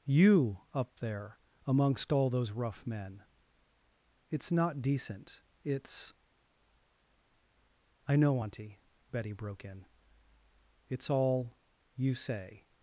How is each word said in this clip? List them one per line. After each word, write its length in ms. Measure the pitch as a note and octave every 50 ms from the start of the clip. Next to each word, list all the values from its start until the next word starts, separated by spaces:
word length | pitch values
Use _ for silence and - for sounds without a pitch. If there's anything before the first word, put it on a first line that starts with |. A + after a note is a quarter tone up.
| _
You 560 | C#3 C3+ D3+ F#3 G#3 G#3 F3 C3 A2 G2 F#2 - _ -
up 260 | C#3 B2 _ _ -
there 380 | A#2+ A2+ G#2+ G2+ G2+ G#2 - _ _ _ _ _ _
amongst 440 | - C3 C3+ C#3 C#3 C3+ - - -
all 180 | D3+ C#3 C3+ C3
those 220 | B2 B2+ B2 G#2+
rough 360 | G2+ A#2 B2 A2+ G2+ - -
men. 360 | A#2+ A2+ G#2+ G2 F#2+ F#2+ G2+ - _ _ _ _ _ _ _ _ _ _ _ _ _ _ _ _ _ _ _ _ _
It's 220 | D3+ C#3+ - -
not 300 | F3 E3+ E3 E3+ C#3+ C#3+
decent. 600 | A#2+ C3+ C#3+ C3 - - G2+ G2 - - - - _ _ _ _ _
It's" 500 | D3 C#3 C3+ - - - - - - - _ _ _ _ _ _ _ _ _ _ _ _ _ _ _ _ _ _ _ _ _ _ _ _ _ _ _ _ _ _ _ _ _ _ _ _ _ _
"I 80 | - C#3
know, 240 | D3 D3 C#3+ C3+
auntie," 420 | B2 A2 G#2 - - G#2+ G#2 G2+ _ _ _ _ _ _ _
Betty 220 | - A#2+ G#2+ G#2+
broke 320 | G#2 F#2+ G#2+ G#2 G2 - -
in. 220 | G2 F#2+ F#2+ F#2+ _ _ _ _ _ _ _ _ _ _ _ _ _ _ _ _ _ _ _ _ _
"It's 220 | B2+ B2+ - -
all 460 | C#3+ C3+ C3 C3 B2+ B2+ B2+ A#2 - _ _ _ _ _ _ _ _
you 180 | B2 B2+ C3+ B2+
say. 500 | - - - A#2 G2+ F#2 F#2 G2 G#2 _ _ _ _